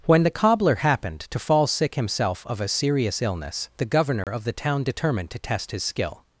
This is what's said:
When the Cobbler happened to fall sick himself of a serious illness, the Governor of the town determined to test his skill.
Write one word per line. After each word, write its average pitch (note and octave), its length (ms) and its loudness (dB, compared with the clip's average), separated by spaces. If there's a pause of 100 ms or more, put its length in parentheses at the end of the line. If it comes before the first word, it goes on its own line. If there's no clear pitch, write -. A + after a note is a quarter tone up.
When E3 160 6
the E3 80 4
Cobbler G#3+ 440 4
happened G#2 540 0
to - 80 -6
fall D3+ 300 4
sick - 260 -2
himself G#2+ 540 -2
of G#2 120 -6
a G2+ 80 -2
serious C#3 540 0
illness, F2 560 -4
the C3+ 80 -2
Governor B2+ 460 0
of A2 140 -8
the A2+ 80 -2
town C#3+ 300 -2
determined A#2 460 -2
to - 100 -10
test - 300 -4
his G2+ 140 -6
skill. - 400 -6 (160)